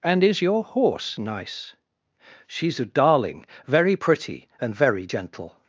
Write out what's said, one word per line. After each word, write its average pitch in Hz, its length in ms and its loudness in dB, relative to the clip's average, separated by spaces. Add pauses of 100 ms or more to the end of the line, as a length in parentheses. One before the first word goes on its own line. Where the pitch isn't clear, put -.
And 180 200 2
is 202 180 2
your 202 220 0
horse - 560 -2
nice?"" 104 560 -10 (720)
She's - 320 -4
a 120 60 -2
darling, 135 600 2 (200)
very 175 320 2
pretty, - 520 -2 (140)
and 110 140 -4
very 101 320 2
gentle." 90 640 -10